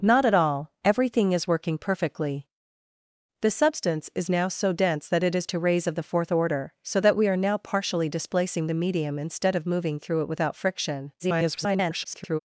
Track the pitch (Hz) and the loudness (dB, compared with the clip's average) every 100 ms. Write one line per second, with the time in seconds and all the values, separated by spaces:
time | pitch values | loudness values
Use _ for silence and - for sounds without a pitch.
0 | 196 247 254 196 156 143 151 _ 196 208 | 6 4 6 4 4 0 -6 _ 0 2
1 | 254 240 196 180 - 160 - 156 - 185 | 2 2 2 2 0 0 0 -4 -2 -2
2 | 156 - 147 139 - _ _ _ _ _ | -2 -2 -4 -4 -8 _ _ _ _ _
3 | _ _ _ _ 220 - 302 - 185 156 | _ _ _ _ 0 4 2 2 -2 -2
4 | - - 170 180 185 - 196 175 185 151 | -4 -6 0 0 0 0 -2 2 0 0
5 | - 170 180 180 - 170 175 175 165 160 | 0 2 2 0 -2 -2 2 2 0 -4
6 | - 175 170 165 165 143 143 _ - 196 | -2 -2 0 0 2 -2 -4 _ -4 2
7 | 208 190 208 185 196 208 - 196 196 175 | 4 4 2 2 0 -2 -2 -4 -2 -2
8 | 160 160 - 185 185 - 160 165 175 175 | -2 -4 -2 -2 0 -2 -2 0 0 -2
9 | 147 147 156 - 190 185 165 175 170 147 | -2 -4 -6 -2 0 0 -2 -2 -2 -6
10 | - 160 147 160 156 - 190 - - 143 | -2 -2 -2 -2 -2 0 -4 -2 -6 -6
11 | 139 _ 180 165 165 - 202 190 175 - | -10 _ -2 0 0 -2 -2 0 0 -4
12 | - - - 156 | -10 -12 -6 -6